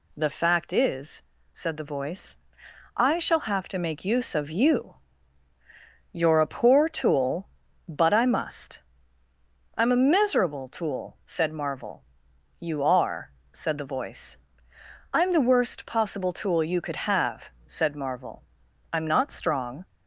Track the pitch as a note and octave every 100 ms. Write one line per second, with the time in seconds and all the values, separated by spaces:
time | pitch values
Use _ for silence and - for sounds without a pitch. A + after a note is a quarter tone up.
0 | _ - D3+ - E3+ E3+ - G3 B3+ C3
1 | D3 - _ _ _ - E3+ D#3 D3 C#3+
2 | C#3+ F#3+ - - _ _ - - - -
3 | B3+ E4+ - E4 G#3+ G3 - F#3 E3+ D#3
4 | F#3 B3 A#3 D#3 D3 D#3+ C#4+ D4 - -
5 | _ _ _ _ _ _ _ - - _
6 | _ E3+ E3 D#3+ D#3 - A#3+ C#4 D#4 -
7 | A3 C#3+ B2+ D#3+ - _ _ _ - D3
8 | E3 G#3 B3+ F#3 - - - - _ _
9 | _ _ _ _ _ _ _ - A#3 B3
10 | C4 F#4 G#4 C4+ F3 C#3+ C3 - E3 C3
11 | G2+ - - - D#3 D#3 C#3+ C3+ A2+ C#2+
12 | _ _ _ _ _ _ E3+ D3+ C#3+ F3+
13 | A2+ E2 - _ _ - E3 D3 C#3 C3
14 | A#2 A2+ - - _ _ _ - - -
15 | - C#4+ F#4 F4 B3 B3+ A#3+ - - A3+
16 | G#3+ G#3 F#3 F3 G3+ E3+ D#3+ F3+ E3+ D3+
17 | - F#3+ B2+ A2+ - - - - D#3 D3
18 | C3+ B2+ B2+ - _ _ _ _ _ E3
19 | D#3+ E3+ C#4+ - E3+ C#3+ B2 C3+ F#3 _